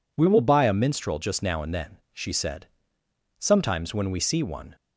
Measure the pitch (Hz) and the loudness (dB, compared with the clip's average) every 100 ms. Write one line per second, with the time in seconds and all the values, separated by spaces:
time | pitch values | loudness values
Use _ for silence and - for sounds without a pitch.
0 | _ - 170 202 117 147 123 98 131 143 | _ 0 4 4 4 4 4 2 0 -2
1 | - 78 101 92 98 80 76 85 76 - | -4 -4 -4 -2 -2 -2 -4 -6 -8 -14
2 | _ - - - - 71 - _ _ _ | _ -12 -6 -4 -4 -8 -16 _ _ _
3 | _ _ _ _ - 202 - 85 82 107 | _ _ _ _ 2 2 2 -2 -2 -2
4 | 98 90 - 160 117 65 - - _ | -2 -2 -2 -2 -4 -8 -12 -20 _